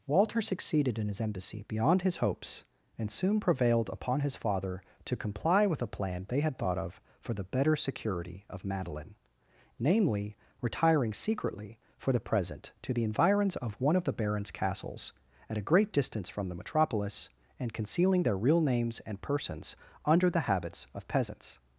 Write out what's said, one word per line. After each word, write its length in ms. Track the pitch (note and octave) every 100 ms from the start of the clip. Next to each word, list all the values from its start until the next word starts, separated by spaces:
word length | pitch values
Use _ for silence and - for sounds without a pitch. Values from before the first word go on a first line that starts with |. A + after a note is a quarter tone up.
| -
Walter 340 | D#3+ G#3+ A3+
succeeded 560 | G#3+ F3+ - D#3 C3+ A2+
in 100 | G#2
his 140 | G2
embassy 420 | A2 G2+ - G#2 -
beyond 340 | G#2+ B2 F3+
his 160 | F3+ -
hopes, 460 | A2 - - - - _ _ -
and 140 | G#2+
soon 280 | - F#3+ G#3+
prevailed 500 | - D3 A#2+ A#2 A2+
upon 320 | - - C#3
his 140 | C#3+
father 460 | - A2 G2 F#2+ F2+ - _
to 100 | -
comply 500 | A#2 G#2+ - D#3+ F#3+
with 160 | G#3 E3
a 60 | A#2
plan 380 | - G2 F2+ F#2+
they 140 | C3
had 160 | D#3 C3
thought 200 | F#2+ F2+
of 240 | F2 - _ _
for 140 | -
the 100 | G2+
better 320 | F#2 B2 D3+
security 680 | D#3 - - A2+ F2+ E2+ F2+ -
of 160 | F#2+
Madeline; 480 | G2 G2 F2 D2+ D2+ - _ _ _ _ _ -
namely, 580 | B2 A3 E3+ G#2 G#2 - _ _
retiring 540 | B2 - E3 D#3+ A2+
secretly 640 | G#2+ - A3 - - G#2 A2+ _ _
for 120 | -
the 80 | B2
present 520 | - G#2+ F#2+ C#2 - _
to 120 | -
the 100 | A#2+
environs 520 | A2 G#2+ E3+ G3+ G3+ -
of 220 | A#2+ -
one 180 | C3+ F3+
of 80 |
the 80 | E3
Baron's 380 | G#2+ G#2+ G#2 G2+
castles, 640 | - F#2+ F#2+ - - - _ _ _ -
at 80 | G#2+
a 100 | G#2
great 240 | F3 G#3+
distance 380 | - C3 A2 F#2
from 180 | - F#2+
the 80 | F2
metropolis, 720 | - D3+ D#3 G#2+ G2+ - - _ _ _
and 140 | A#2+
concealing 480 | - G#2+ - F#3 F#3
their 160 | C#3+ F#2+
real 240 | A#2 E3+
names 380 | D3+ A#2+ A#2 A2+
and 200 | - G2+
persons 560 | - D3 - D#2 - - - - -
under 240 | E3+ F3+
the 180 | E3+ C3
habits 380 | F#2 E2 - -
of 120 | G2 -
peasants. 520 | C3+ A#2+ - - - _